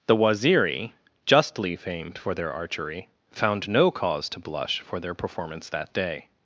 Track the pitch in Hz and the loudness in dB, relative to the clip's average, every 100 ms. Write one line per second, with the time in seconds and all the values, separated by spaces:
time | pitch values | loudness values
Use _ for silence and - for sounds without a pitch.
0 | - 113 110 104 131 180 90 67 117 _ | 4 4 4 4 4 4 2 -2 -8 _
1 | _ _ - 135 - - 92 85 - 85 | _ _ 6 6 6 -4 -4 -4 -6 -8
2 | 80 - - 92 82 69 85 - 76 82 | -8 -8 -6 -4 -4 -6 -6 -6 -6 -8
3 | - _ _ - 110 104 101 110 180 - | -12 _ _ 0 0 0 2 4 4 2
4 | 90 73 - - 82 76 65 - - 90 | 0 0 -2 -8 -6 -6 -4 -6 -6 -8
5 | 87 87 98 - 80 80 - 78 78 - | -6 -6 -6 -6 -8 -8 -8 -8 -4 -2
6 | 92 73 - _ | -2 -4 -10 _